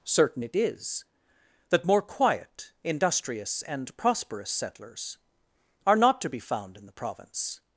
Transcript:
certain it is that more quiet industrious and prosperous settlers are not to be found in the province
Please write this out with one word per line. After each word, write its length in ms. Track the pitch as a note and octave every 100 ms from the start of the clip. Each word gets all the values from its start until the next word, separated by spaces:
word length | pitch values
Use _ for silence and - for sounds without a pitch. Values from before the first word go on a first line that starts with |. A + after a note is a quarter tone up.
certain 400 | - - C#3+ -
it 140 | A#2
is 500 | F#3 A3 - - - - _ _ _ _ _ _
that 160 | E3+
more 160 | E3+ G3+
quiet 720 | G3 - B3+ A2 - - - _
industrious 800 | E3 D3+ F3+ - - A2+ G2+ -
and 320 | - C#3 C3 -
prosperous 540 | A#3 A#3 - G#2 G2+
settlers 680 | - A#2 - G#2+ A2 - - _ _ _ _ _ _
are 120 | - G#3+
not 240 | A#3+ B3+
to 80 | D#3+
be 100 | B2+
found 380 | - A2+ G2 F#2
in 100 | G2
the 60 |
province 680 | - A#2 F#2+ - - - - _